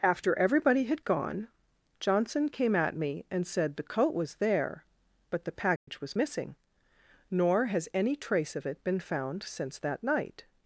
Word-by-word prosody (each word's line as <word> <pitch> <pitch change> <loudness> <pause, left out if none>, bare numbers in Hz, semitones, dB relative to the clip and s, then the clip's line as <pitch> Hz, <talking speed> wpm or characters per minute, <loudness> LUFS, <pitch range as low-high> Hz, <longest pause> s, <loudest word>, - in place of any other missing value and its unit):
After 180 -1 +4
everybody 265 - +5
had 310 +5 -1
gone 205 -5 -1 0.5
Johnson 225 +10 +2
came 240 -7 +2
at 160 -5 +2
me 150 -2 -3
and 180 -1 -1
said 170 -5 -1
the 150 - -6
coat 240 - +2
was 160 -4 -3
there, 205 -2 0 0.4
but - - -4
the - - -4
package - - -1
was 140 +6 -7
missing, 285 +7 -2 0.8
nor 185 +6 +4
has 175 -7 -1
any 205 +9 +2
trace 160 - -1
of 150 - -6
it 135 +3 -6
been 185 +1 0
found 165 +1 -4
since 135 +1 -7
that 145 +8 -4
night.' 295 +4 -1
190 Hz, 170 wpm, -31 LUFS, 160-240 Hz, 0.8 s, everybody